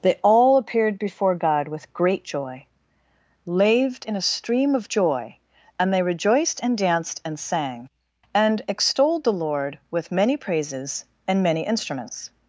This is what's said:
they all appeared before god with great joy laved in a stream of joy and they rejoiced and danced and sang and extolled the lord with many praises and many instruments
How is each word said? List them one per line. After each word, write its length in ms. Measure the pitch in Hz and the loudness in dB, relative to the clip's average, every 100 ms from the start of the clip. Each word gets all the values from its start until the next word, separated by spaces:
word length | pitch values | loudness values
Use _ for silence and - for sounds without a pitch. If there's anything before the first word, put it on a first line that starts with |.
they 160 | 185 - | 2 4
all 340 | 208 226 254 269 | 4 6 6 4
appeared 400 | - 233 220 196 | 2 0 0 -2
before 380 | 208 - 196 | -6 -2 0
god 320 | 175 165 151 147 | 0 0 0 -2
with 260 | 151 - | -8 -12
great 300 | - 180 190 | 0 0 0
joy 420 | - 147 131 127 _ _ _ _ _ _ _ _ | -4 -8 -6 -12 _ _ _ _ _ _ _ _
laved 640 | - 175 208 233 262 254 | -4 2 4 4 0 -4
in 100 | - | -6
a 60 | 202 | -4
stream 520 | - - - 247 277 | -4 -4 -2 0 2
of 140 | 269 208 | 0 0
joy 520 | 220 175 131 113 - _ _ _ - | 0 0 0 -6 -16 _ _ _ -2
and 160 | 185 | 0
they 100 | 190 | 2
rejoiced 580 | 180 170 202 254 330 - | 0 0 2 2 0 -4
and 160 | 247 226 | -4 0
danced 420 | 185 170 165 - | 2 0 -2 -10
and 140 | 160 151 | -10 -10
sang 500 | - 170 139 120 127 _ _ _ _ | -4 -4 -4 -8 -16 _ _ _ _
and 300 | 202 214 214 - | 2 2 0 -4
extolled 580 | 202 - - 294 330 | -4 -2 2 2 2
the 80 | 247 | 0
lord 480 | 190 156 147 139 147 _ | 0 -2 -2 -4 -8 _
with 200 | 170 - | -6 -2
many 240 | 180 214 | 0 0
praises 680 | 285 - 160 147 135 139 - - _ - | 0 -2 -2 -2 -6 -8 -10 -14 _ -2
and 160 | 190 | 0
many 200 | 180 135 | 2 0
instruments 680 | - 220 - 135 113 - - _ | -2 -4 -4 -8 -8 -14 -18 _